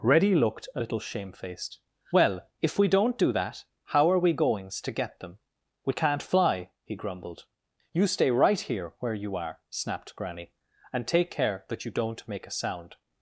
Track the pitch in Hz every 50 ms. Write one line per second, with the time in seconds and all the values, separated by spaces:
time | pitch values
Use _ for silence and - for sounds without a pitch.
0 | - 117 139 160 180 208 196 156 120 110 - - - - - 135 117 - - 107
1 | - - - 110 98 95 - - - 92 90 - - - - _ _ _ _ _
2 | _ _ 170 185 160 113 95 90 - _ _ _ - 147 - - 202 175 175 190
3 | 208 247 240 - 196 139 104 101 90 107 - - - _ _ _ _ - - 147
4 | 151 170 185 180 170 175 156 139 160 131 110 98 95 98 - - - 135 113 -
5 | 123 110 - _ - 87 92 _ _ _ _ _ _ _ _ _ _ 139 127 -
6 | 160 147 147 143 - - - 185 180 147 101 92 90 _ _ _ _ _ 110 101
7 | - 101 92 92 92 87 85 - - _ _ _ _ _ _ _ _ _ _ 165
8 | 208 185 - - 165 135 120 123 147 190 214 185 - - 123 98 87 82 _ _
9 | - 117 110 104 101 104 98 90 85 80 76 _ _ _ - - - - 95 90
10 | - - - - 104 90 85 85 87 _ _ _ _ _ _ _ _ - - 123
11 | 117 - - 175 175 - - - 131 110 98 95 _ - 117 - - 117 113 123
12 | 113 113 113 - - - 104 95 - - - - - 107 95 87 85 87 - _
13 | _ _ _ _